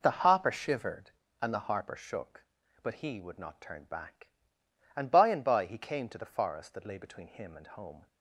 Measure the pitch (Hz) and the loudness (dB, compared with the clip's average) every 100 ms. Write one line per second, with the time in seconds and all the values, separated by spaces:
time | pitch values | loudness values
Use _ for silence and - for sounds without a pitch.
0 | 147 - 180 185 - - - 127 98 85 | 2 6 6 8 4 0 -2 -2 -2 -6
1 | - _ _ _ 117 107 - 104 - - | -14 _ _ _ -2 -2 -2 -2 -2 -10
2 | - 101 - - _ _ _ _ 120 - | -6 -6 -6 -16 _ _ _ _ -8 -6
3 | 156 110 90 90 82 - - 78 71 82 | -8 -8 -10 -10 -12 -12 -12 -12 -10 -10
4 | 78 _ - _ _ _ _ _ _ - | -10 _ -20 _ _ _ _ _ _ -6
5 | 135 170 226 180 131 113 90 110 - 147 | 6 8 8 4 4 2 2 -8 -6 -6
6 | 117 110 - - 95 78 - - 107 98 | -6 -10 -8 -2 -2 -4 -12 -12 -10 -12
7 | - - 87 - 87 78 78 - 90 76 | -12 -16 -16 -14 -14 -14 -16 -14 -14 -14
8 | - _ | -20 _